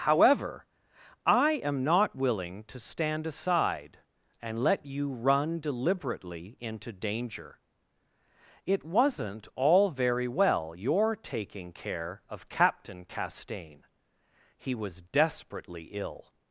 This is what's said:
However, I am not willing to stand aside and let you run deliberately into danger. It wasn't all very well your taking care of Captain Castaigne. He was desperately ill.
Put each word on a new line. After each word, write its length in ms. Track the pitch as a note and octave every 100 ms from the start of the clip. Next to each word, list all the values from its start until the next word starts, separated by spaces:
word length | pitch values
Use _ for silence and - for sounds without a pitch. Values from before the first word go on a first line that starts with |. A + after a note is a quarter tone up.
However, 600 | - D#3 A3+ A#3+ F#2 C2 _ _ _ _ - - D#3+
I 240 | A3 D4 D4+
am 200 | D3 C#3
not 320 | C3+ F3+ G#3
willing 480 | - C3 G#2 F2 G2
to 160 | A2 B2
stand 480 | - - D#3 D#3 D#3
aside 720 | - F3+ F3 A2 D#2+ D2 - _ _ _ _
and 220 | A#2 A2+
let 200 | C3+ F#3+
you 280 | C#3+ C3+ C#3+
run 480 | B2 B2 C#3 D3+ E3
deliberately 1000 | D3+ B2 C3+ F#3 C#3 F#2+ F2+ E2+ F2+ -
into 320 | A#2 A2 -
danger. 720 | F#2+ G#2 A2 A#2+ - D2 - _ _ _ _ _ _ _ _ - -
It 180 | - F#3+
wasn't 640 | D#3+ F#3 C#4 - G#2+ G#2+ - -
all 340 | C#3 F#3 G3+
very 360 | B2+ B2 B2 B2
well 480 | C3 G3 F#2+ D#2+
your 440 | E2+ G#2+ F3 A3 G#3+
taking 560 | - A#2+ G2+ G2+ F2+
care 500 | - G#2+ F2 E2 G2+ _
of 180 | G#2 -
Captain 580 | - F3+ - - F2+ F2+
Castaigne. 760 | - F2 - - G#2 D#2+ C#2+ _ _ _ _ _ _ _
He 200 | _ C3
was 260 | A#2+ G#2 F2
desperately 840 | F2 C#3 D#3 - - G2 - E2+
ill. 500 | D#2+ G2+ F#2 D2 - _ _